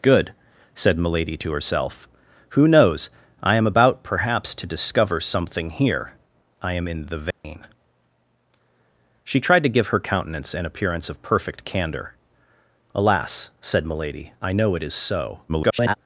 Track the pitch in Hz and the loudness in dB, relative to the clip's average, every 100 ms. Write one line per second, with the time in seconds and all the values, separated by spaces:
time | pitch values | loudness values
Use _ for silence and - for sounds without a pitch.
0 | 131 117 82 - _ _ _ - 101 82 | 6 4 2 -10 _ _ _ 0 2 2
1 | 85 82 82 80 85 76 - 78 65 - | 0 0 -2 -6 -6 -4 -2 -2 -4 -8
2 | - _ _ _ _ - 156 156 104 76 | -20 _ _ _ _ 4 6 8 6 2
3 | - _ _ _ - 113 110 110 127 - | -8 _ _ _ 0 2 4 6 4 2
4 | - 95 110 117 - - 87 85 - - | -4 -4 -2 -4 -6 -10 -8 -2 0 2
5 | 104 82 - 95 82 - 82 - 135 71 | 2 0 -2 -2 -2 -6 -8 0 0 0
6 | - - _ _ _ _ 90 90 87 82 | -6 -18 _ _ _ _ -6 -4 -4 -6
7 | 73 80 78 - 78 80 - _ _ _ | -8 -6 -6 -8 -14 -18 -20 _ _ _
8 | _ _ _ _ _ _ _ _ _ _ | _ _ _ _ _ _ _ _ _ _
9 | _ _ - 135 - 180 143 117 107 104 | _ _ -2 -2 4 4 4 2 2 -2
10 | - 95 78 78 69 85 87 - 95 85 | 0 -4 -2 -8 -6 -6 -6 -4 -4 -4
11 | - 76 - 104 - - - 98 82 71 | -6 -12 -2 -2 -2 -12 -6 -4 -4 -6
12 | 50 _ _ _ _ _ _ _ _ - | -10 _ _ _ _ _ _ _ _ 0
13 | 101 95 - - - _ - 92 80 78 | 2 2 0 -8 -8 _ -2 -2 -2 -6
14 | 76 73 76 _ 95 98 107 85 76 - | -6 -8 -14 _ -2 0 0 0 -4 -4
15 | - 92 58 50 - 78 110 - 120 104 | -2 -4 -4 -10 -4 0 0 0 -2 -2